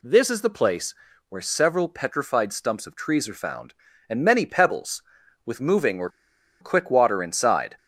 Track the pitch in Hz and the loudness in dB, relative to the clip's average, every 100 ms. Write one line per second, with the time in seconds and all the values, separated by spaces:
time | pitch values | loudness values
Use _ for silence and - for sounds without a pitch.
0 | 120 208 254 226 226 - 107 87 - - | 6 4 4 -2 -4 0 0 0 -8 -12
1 | _ _ _ 95 - - 160 175 170 - | _ _ _ -12 -8 0 0 2 -4 -4
2 | 131 147 135 123 107 - 120 107 - - | -6 -6 -2 -2 -2 -4 -4 -4 -10 -10
3 | - 151 113 95 82 62 60 _ _ _ | -2 -2 -2 -8 -8 -10 -16 _ _ _
4 | _ 113 175 247 - - - 90 - - | _ 0 2 2 0 2 2 2 -8 -12
5 | _ _ _ _ - 113 139 202 135 92 | _ _ _ _ -10 -6 0 2 2 -2
6 | 90 _ _ _ _ _ - 185 180 127 | -6 _ _ _ _ _ -2 -2 2 4
7 | 120 98 87 - 120 85 60 - | 4 2 -4 0 2 2 -2 -12